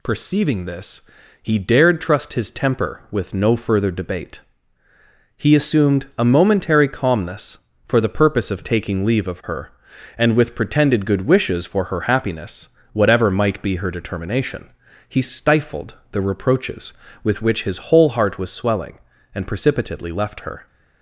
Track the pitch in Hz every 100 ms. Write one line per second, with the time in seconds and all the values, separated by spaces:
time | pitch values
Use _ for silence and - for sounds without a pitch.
0 | - 107 - 196 175 101 90 87 - -
1 | _ - - _ - 110 92 120 170 165
2 | - 147 - - 107 - 139 131 78 -
3 | - 104 90 95 104 117 - 107 98 90
4 | 87 92 - - _ _ _ _ _ _
5 | _ _ _ _ 147 151 - 156 147 139
6 | - - 120 135 202 208 - 151 143 -
7 | 127 120 87 98 - - _ _ - 120
8 | 107 - 156 135 - 95 - 113 - 95
9 | 101 113 92 87 - 76 71 _ _ -
10 | - - 117 113 117 - 113 151 147 120
11 | 98 101 98 196 - 87 - 98 90 90
12 | 98 131 104 80 80 - - _ _ 107
13 | 104 117 110 95 101 98 98 87 95 85
14 | - 85 82 123 - - - _ _ -
15 | _ 135 131 - - 156 - 76 - -
16 | _ 104 98 95 - 127 - - - -
17 | - - 107 104 113 110 - 90 - 160
18 | 156 120 104 92 92 - 120 107 73 -
19 | _ _ _ 98 95 98 147 143 - -
20 | 85 85 104 - - - _ _ _ _